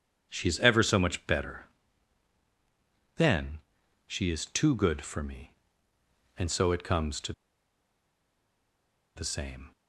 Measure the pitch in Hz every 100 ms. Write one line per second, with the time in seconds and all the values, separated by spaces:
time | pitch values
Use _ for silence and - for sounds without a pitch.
0 | _ _ _ - 90 82 123 113 104 104
1 | 87 - - 78 67 - - _ _ _
2 | _ _ _ _ _ _ _ _ _ _
3 | _ - 160 85 69 76 _ _ _ _
4 | _ - 90 82 - - 156 120 92 71
5 | - - 71 65 - _ _ _ _ _
6 | _ _ _ - 87 - 90 87 - 85
7 | 78 76 - 82 _ _ _ _ _ _
8 | _ _ _ _ _ _ _ _ _ _
9 | _ - 82 - 71 64 65 _